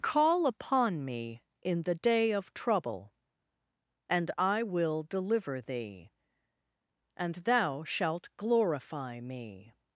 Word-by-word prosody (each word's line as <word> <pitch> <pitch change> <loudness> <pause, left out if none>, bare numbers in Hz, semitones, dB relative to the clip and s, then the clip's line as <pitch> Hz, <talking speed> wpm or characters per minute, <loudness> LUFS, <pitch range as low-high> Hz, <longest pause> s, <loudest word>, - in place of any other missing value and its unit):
"Call 315 +2 +5
upon 230 - +1
me 115 -2 -7 0.2
in 170 -2 -1
the 175 - +1
day 225 +5 +3
of 200 -2 -3
trouble 120 - -1 1.0
and 175 -1 +2
I 200 +5 +2
will 170 -6 0
deliver 190 - -1
thee, 110 -8 -8 1.1
and 175 -1 -3
thou 180 - +2
shalt 165 0 -1
glorify 155 - 0
me." 115 -4 -12
170 Hz, 110 wpm, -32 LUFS, 130-215 Hz, 1.1 s, Call